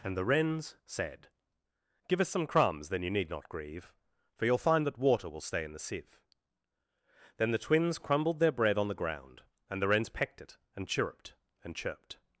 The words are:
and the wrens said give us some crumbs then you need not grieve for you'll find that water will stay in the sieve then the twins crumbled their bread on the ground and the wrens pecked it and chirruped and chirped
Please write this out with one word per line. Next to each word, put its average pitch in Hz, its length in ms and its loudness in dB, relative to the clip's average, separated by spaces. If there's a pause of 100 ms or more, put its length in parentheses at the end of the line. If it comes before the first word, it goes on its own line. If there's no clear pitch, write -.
and 95 140 -4
the 92 80 -2
wrens 156 500 0 (100)
said - 440 -8 (760)
give 180 140 0
us 180 80 0
some 170 180 -2
crumbs 82 420 2
then 90 140 -2
you 90 80 -2
need 98 180 0
not 78 200 -8
grieve 78 440 -10 (420)
for - 100 -4
you'll 123 120 4
find 160 300 2
that 131 100 -4
water 123 320 2
will 78 120 -10
stay 82 220 -4
in 76 100 -8
the 78 60 -10
sieve - 440 -10 (1120)
then 113 140 2
the 113 60 2
twins 160 420 2
crumbled 156 400 0
their 160 120 6
bread 110 260 4
on 104 100 2
the 101 80 -2
ground 69 480 -6 (260)
and 98 120 -4
the 98 60 2
wrens 107 220 4
pecked - 320 -6
it - 160 -18 (180)
and 95 120 -6
chirruped - 480 -4 (280)
and 85 120 -10
chirped - 420 -8 (240)